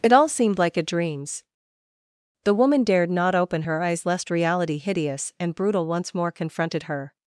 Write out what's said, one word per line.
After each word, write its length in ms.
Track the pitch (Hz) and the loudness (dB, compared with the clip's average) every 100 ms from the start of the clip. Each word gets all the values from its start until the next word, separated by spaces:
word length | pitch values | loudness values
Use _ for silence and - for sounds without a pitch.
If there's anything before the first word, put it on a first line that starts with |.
It 80 | 233 | 6
all 160 | 254 302 | 6 4
seemed 300 | - 226 190 | 2 0 2
like 200 | 175 175 | 0 0
a 60 | |
dreams. 600 | 160 170 170 147 143 - _ _ _ _ _ _ _ _ _ _ | -2 -2 -2 -6 -10 -14 _ _ _ _ _ _ _ _ _ _
The 120 | 202 | 0
woman 280 | 208 269 285 | 2 4 4
dared 280 | 214 185 175 | 4 2 2
not 240 | 180 180 | 2 2
open 280 | 185 175 165 | 2 0 -2
her 200 | 165 160 | -2 -2
eyes 240 | 175 170 175 | -2 -2 -2
lest 240 | 180 - | -4 -2
reality 480 | 170 165 180 170 147 | 0 0 0 -2 -4
hideous 560 | 196 175 147 135 - _ | -4 -2 -2 -6 -10 _
and 160 | 170 | -6
brutal 320 | 165 196 202 165 | -2 -2 0 -2
once 280 | 170 175 | -4 -4
more 180 | 180 170 | -4 -4
confronted 520 | - 160 - 165 160 | -4 -8 -4 -4 -4
her. 280 | - 143 139 _ _ | -6 -8 -8 _ _